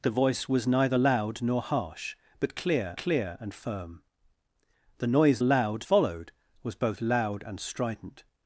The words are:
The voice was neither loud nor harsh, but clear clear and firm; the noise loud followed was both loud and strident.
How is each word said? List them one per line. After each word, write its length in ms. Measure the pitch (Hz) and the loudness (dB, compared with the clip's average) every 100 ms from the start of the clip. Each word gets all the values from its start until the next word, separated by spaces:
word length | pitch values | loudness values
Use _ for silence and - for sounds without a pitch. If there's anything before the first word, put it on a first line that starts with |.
The 60 | 131 | 0
voice 400 | 113 135 123 - | 2 2 0 0
was 180 | 131 120 | 0 2
neither 300 | 127 135 | 2 4
loud 460 | 127 135 123 107 107 | 4 4 2 -2 -4
nor 200 | 117 123 | -2 -2
harsh, 540 | - 135 85 - - - _ _ | 0 -2 -2 -10 -14 -14 _ _
but 160 | - | -6
clear 400 | - 180 147 95 90 | -4 -2 0 -2 -6
clear 400 | 180 151 95 87 | -2 0 -2 -6
and 120 | 107 | -10
firm; 500 | - - 101 85 82 _ _ _ _ _ _ _ _ _ _ | -8 -8 -8 -8 -14 _ _ _ _ _ _ _ _ _ _
the 80 | 120 | 2
noise 340 | 135 156 117 | 6 6 4
loud 460 | 127 135 107 110 | 4 2 2 -4
followed 520 | - 202 123 85 82 _ _ _ | 2 2 2 -4 -12 _ _ _
was 140 | 120 | -10
both 260 | - 117 101 | -2 -2 -2
loud 400 | 117 123 107 101 | 0 0 0 -6
and 140 | - 95 | -10 -10
strident. 680 | - - 120 110 90 - _ _ | -10 -4 -4 -4 -12 -18 _ _